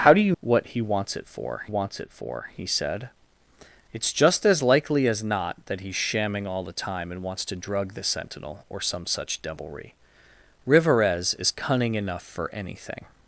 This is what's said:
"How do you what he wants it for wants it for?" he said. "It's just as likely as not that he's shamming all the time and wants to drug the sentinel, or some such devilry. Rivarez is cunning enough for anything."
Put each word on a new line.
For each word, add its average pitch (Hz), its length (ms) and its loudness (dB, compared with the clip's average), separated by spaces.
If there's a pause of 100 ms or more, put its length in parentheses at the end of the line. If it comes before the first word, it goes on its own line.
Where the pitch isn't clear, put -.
"How 151 140 10
do 202 60 6
you 196 180 2
what 117 300 2
he 120 120 -4
wants 101 340 -2
it - 120 -10
for - 380 -8
wants 101 340 -4
it - 120 -10
for?" 58 440 -10
he 87 120 -8
said. 95 420 -4 (840)
"It's - 180 -4
just - 320 4
as 180 180 6
likely 139 440 4
as 110 160 0
not 101 340 -2 (120)
that 95 120 -4
he's 95 160 -8
shamming 104 500 -2
all 92 160 -4
the 87 80 -8
time 90 400 -6
and 90 120 -8
wants 92 240 -6
to 95 100 -6
drug 98 380 -4
the 110 100 -10
sentinel, - 640 -8
or 95 140 -8
some 87 240 -4
such - 340 -6
devilry. 78 540 -12 (720)
Rivarez 113 720 4
is - 120 -2
cunning 123 440 0
enough 98 280 -4
for - 300 -6
anything." - 540 -10 (220)